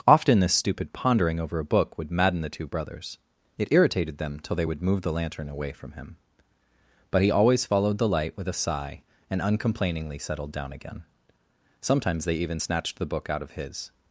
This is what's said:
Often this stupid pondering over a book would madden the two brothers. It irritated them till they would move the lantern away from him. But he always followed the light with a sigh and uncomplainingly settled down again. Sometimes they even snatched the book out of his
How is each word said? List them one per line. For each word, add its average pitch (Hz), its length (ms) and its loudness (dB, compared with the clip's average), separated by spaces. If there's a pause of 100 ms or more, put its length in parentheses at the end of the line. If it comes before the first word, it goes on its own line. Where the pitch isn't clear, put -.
Often 123 320 8
this 90 140 4
stupid - 400 -2
pondering 92 460 0
over 82 200 -4
a 78 60 -4
book 92 320 2
would 78 140 -8
madden 90 300 2
the 78 80 -4
two - 160 -8
brothers. 73 540 -8 (380)
It 107 140 -2
irritated 92 460 2
them 73 220 -4
till - 160 -4
they 82 100 2
would 80 180 -2
move 95 200 0
the 87 100 -2
lantern 80 380 -4
away 71 220 -6
from 69 200 -14
him. 69 240 -12 (960)
But 95 100 6
he 101 100 6
always 113 340 6
followed 104 320 2
the 113 100 2
light 80 300 0
with 90 100 -6
a 87 60 -4
sigh 71 480 -6 (280)
and 92 120 -2
uncomplainingly 87 760 -2
settled 73 340 -6
down 69 200 -6
again. 76 320 -12 (800)
Sometimes 85 420 0
they 82 120 0
even 80 240 -2
snatched - 420 -4
the 87 80 -2
book 76 220 -4
out 73 140 -4
of 69 100 -14
his - 380 -10 (200)